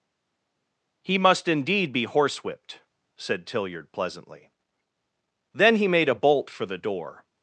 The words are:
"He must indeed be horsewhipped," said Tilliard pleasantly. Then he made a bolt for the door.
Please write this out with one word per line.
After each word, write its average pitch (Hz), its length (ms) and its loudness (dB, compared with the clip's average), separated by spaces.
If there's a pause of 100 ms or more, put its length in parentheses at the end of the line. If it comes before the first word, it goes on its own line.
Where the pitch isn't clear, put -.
(1040)
"He 190 160 0
must 185 300 4
indeed 160 440 0
be 120 140 -2
horsewhipped," - 720 -2 (380)
said 92 300 -6
Tilliard 90 460 -8
pleasantly. 80 580 -10 (1000)
Then 214 240 4
he 208 100 2
made 170 220 2
a 120 60 2
bolt 143 360 2
for - 160 -8
the 95 120 -8
door. 87 500 -8 (180)